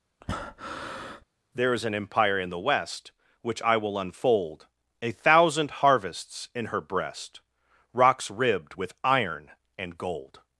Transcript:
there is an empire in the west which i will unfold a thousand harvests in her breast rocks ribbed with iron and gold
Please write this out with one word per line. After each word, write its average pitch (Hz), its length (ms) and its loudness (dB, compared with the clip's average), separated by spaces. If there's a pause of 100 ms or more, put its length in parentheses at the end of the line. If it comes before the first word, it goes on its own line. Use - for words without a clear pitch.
(1500)
there 123 180 2
is 113 120 -2
an 110 80 -2
empire 101 460 0
in 92 100 -4
the 87 100 -6
west 110 520 -4 (320)
which 117 180 -6
i 113 160 4
will 104 220 -2
unfold 92 680 0 (380)
a 117 80 -4
thousand 156 580 4
harvests - 880 0
in 117 120 -4
her 95 140 -4
breast 80 600 -6 (520)
rocks 127 380 4
ribbed 101 440 -2
with 92 200 -8 (100)
iron 92 480 0 (260)
and 87 200 -10
gold 78 440 -8 (180)